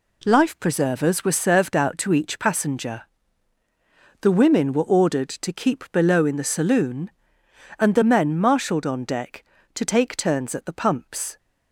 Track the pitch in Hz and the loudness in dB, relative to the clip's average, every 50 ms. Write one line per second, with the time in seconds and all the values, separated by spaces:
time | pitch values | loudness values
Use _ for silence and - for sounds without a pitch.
0 | _ _ _ _ - 208 220 262 320 320 - _ - 175 147 - 147 131 127 120 | _ _ _ _ 0 2 4 4 4 2 -2 _ -4 -4 0 0 -2 -2 0 0
1 | - 165 180 - - 196 165 - - 196 175 185 190 - - 156 143 135 - - | 0 0 0 0 -2 -2 -4 -2 0 2 2 2 2 2 0 0 0 0 -2 -6
2 | - 196 175 147 - - - _ - 220 190 - - 151 135 123 - 123 113 113 | -2 0 0 0 0 -2 -10 _ -2 -2 -2 -2 -4 -4 -4 -4 -6 -8 -10 -10
3 | - _ _ _ _ _ _ _ _ _ _ _ _ _ _ _ _ _ _ _ | -14 _ _ _ _ _ _ _ _ _ _ _ _ _ _ _ _ _ _ _
4 | _ _ _ _ - 202 185 185 262 320 311 190 143 139 131 147 165 - 185 180 | _ _ _ _ 0 2 4 4 4 6 4 4 2 0 0 -2 0 2 2 4
5 | 185 170 - 139 131 - - - - - 175 - - 262 233 - - - - 175 | 4 2 0 -2 -4 -6 -10 -10 -10 -10 -10 -2 -2 -2 -2 -2 -10 -4 -2 0
6 | 170 175 180 175 156 147 139 143 135 - - - 156 190 262 254 160 123 123 135 | 2 2 2 2 2 0 -2 -2 -4 -6 -4 -2 0 0 2 0 0 -2 -4 -8
7 | 165 208 _ _ _ _ _ _ _ _ _ _ - - - - 220 214 190 233 | -10 -10 _ _ _ _ _ _ _ _ _ _ -20 -20 -4 0 0 2 4 4
8 | 226 226 247 214 156 147 156 165 196 233 277 262 - - 180 156 - 143 131 127 | 4 4 4 4 2 0 0 0 2 2 2 0 -2 -4 -4 -4 -2 -4 -6 -6
9 | 123 - 135 120 123 - - - _ _ _ _ _ _ _ - - - 208 233 | -6 -6 -6 -6 -8 -10 -16 -20 _ _ _ _ _ _ _ -8 -6 0 0 0
10 | 254 - - - - 175 147 135 127 123 - - _ - - - - 220 160 120 | 0 0 -4 -4 -2 -2 -2 -2 -2 -6 -8 -8 _ -10 -10 -2 -2 0 0 -2
11 | - _ - - - - - _ _ _ _ _ _ _ | -6 _ -12 -10 -10 -10 -12 _ _ _ _ _ _ _